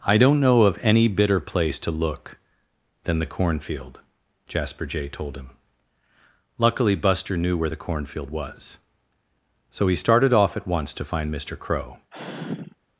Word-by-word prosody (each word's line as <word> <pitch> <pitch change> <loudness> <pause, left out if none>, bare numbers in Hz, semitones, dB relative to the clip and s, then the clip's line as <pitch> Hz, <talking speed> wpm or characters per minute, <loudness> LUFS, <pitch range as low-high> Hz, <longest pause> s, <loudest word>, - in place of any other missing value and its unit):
"I 100 +1 +5
don't 135 +5 +6
know 125 -4 +6
of 100 -3 +3
any 115 0 +5
bitter 100 -2 +2
place 80 -1 -1
to - - -2
look 80 -2 -5 0.6
than 80 -1 -1
the 80 - -2
cornfield," 75 -7 -4 0.5
Jasper - - -5
Jay 70 -2 -5
told 70 -1 -9
him. 65 0 -15 1.1
Luckily 115 -3 +3
Buster 95 -1 0
knew 90 +1 0
where 80 -2 -1
the 80 0 -5
cornfield 75 -3 -7
was. 75 -3 -9 0.9
So 100 - 0
he 90 - +2
started 120 +3 +4
off 100 -5 +5
at - - -7
once 85 -5 -2
to - - -7
find 75 -1 -4
Mister 75 - -6
Crow. - - -5
85 Hz, 150 wpm, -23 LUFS, 75-105 Hz, 1.1 s, don't